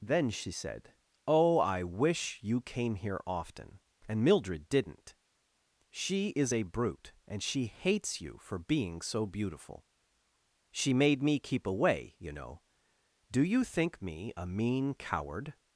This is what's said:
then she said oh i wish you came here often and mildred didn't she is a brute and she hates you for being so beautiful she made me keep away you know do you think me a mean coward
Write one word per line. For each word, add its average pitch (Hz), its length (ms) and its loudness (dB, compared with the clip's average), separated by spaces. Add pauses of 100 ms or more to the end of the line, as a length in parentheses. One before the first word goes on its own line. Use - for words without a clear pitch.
then 127 300 2
she - 180 -6
said 60 460 -10 (320)
oh 160 320 6
i 92 240 2
wish 110 580 0
you 113 200 2
came 120 340 -2
here 98 320 -4
often 92 520 -6 (300)
and 110 140 0
mildred 95 440 2
didn't - 460 -2 (800)
she 196 380 -2
is 131 260 0
a 110 180 0
brute 107 440 -4 (140)
and 101 140 -6
she 131 240 -2
hates - 560 -2
you 71 180 -10
for 98 200 -8
being 87 420 -2
so 110 240 -2
beautiful 95 600 -6 (840)
she - 220 0
made 139 280 6
me 147 180 4
keep - 260 -2
away 95 520 0
you 80 140 -10
know 69 300 -12 (680)
do 131 120 4
you 226 220 4
think - 360 -2
me 90 360 -8
a 87 80 -6
mean 120 480 0
coward 87 640 -6 (180)